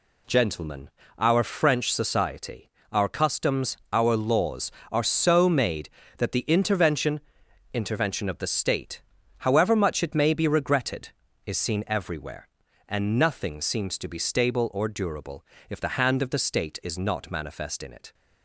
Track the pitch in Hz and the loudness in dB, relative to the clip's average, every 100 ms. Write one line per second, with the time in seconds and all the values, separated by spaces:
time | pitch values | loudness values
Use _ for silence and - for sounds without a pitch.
0 | _ _ - 123 113 - 80 69 69 _ | _ _ 0 2 2 -2 -8 -8 -14 _
1 | - - 117 120 117 - 151 123 - - | -20 0 4 4 2 2 2 2 0 -2
2 | 110 110 85 69 - - _ _ _ 107 | 0 0 0 -4 -12 -14 _ _ _ 0
3 | 101 - 151 - 147 135 127 - _ 113 | 0 2 0 2 0 0 -2 -6 _ 2
4 | 117 113 107 113 80 64 - - - 117 | 4 2 2 2 2 -4 -10 -12 -4 -2
5 | 117 - - 175 180 156 104 80 76 - | 0 0 4 4 6 4 2 -2 -8 -16
6 | - - 120 123 139 170 196 190 160 147 | -20 -4 -2 0 2 2 4 4 4 2
7 | 151 151 _ _ _ _ _ 123 107 104 | -2 -4 _ _ _ _ _ -4 -4 -2
8 | 104 - 101 85 92 - - 92 - - | -2 -2 -4 -4 -4 -2 0 -2 -4 -18
9 | _ _ _ - 131 139 180 226 202 - | _ _ _ -4 4 4 6 4 4 2
10 | 165 151 151 151 160 151 139 139 - - | -2 2 2 2 2 2 2 0 0 -10
11 | - _ _ _ - 95 - 104 107 107 | -12 _ _ _ -8 -4 -2 -2 0 -2
12 | 90 80 69 50 - _ _ _ _ 101 | -2 -8 -8 -14 -18 _ _ _ _ -2
13 | 101 117 160 - 90 76 - 113 95 - | 2 2 2 0 -6 -4 -4 -4 -4 -6
14 | 85 82 - - 123 123 117 95 110 104 | -8 -6 -2 0 0 0 -2 -2 -4 -2
15 | 90 76 71 69 _ - - 101 82 - | -4 -4 -10 -12 _ -20 -12 -6 -4 0
16 | 127 131 131 139 - 110 80 - 90 85 | 2 2 0 -2 0 -2 -2 -6 -8 -2
17 | 98 80 - 85 76 - 73 - 69 58 | -2 -2 -4 -6 -6 -8 -8 -6 -10 -14
18 | - _ _ _ | -20 _ _ _